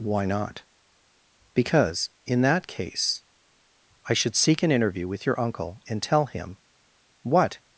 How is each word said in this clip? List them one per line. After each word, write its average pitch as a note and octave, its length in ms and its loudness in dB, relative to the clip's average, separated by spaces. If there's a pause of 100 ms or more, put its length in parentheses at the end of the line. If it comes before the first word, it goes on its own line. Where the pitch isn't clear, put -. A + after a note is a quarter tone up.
"Why G#2 220 0
not? G#2 380 -4 (880)
Because, A#2+ 560 2 (160)
in B2 160 2
that D3 240 2
case, - 580 -6 (840)
I A#2 60 2
should - 200 -2
seek - 280 2
an E3+ 80 2
interview G2 360 2
with G2 200 -4
your B2+ 120 0
uncle, A2 400 -4 (100)
and A2 120 -4
tell D3+ 260 2
him" F2 300 -10 (640)
"What?" D3+ 380 2 (180)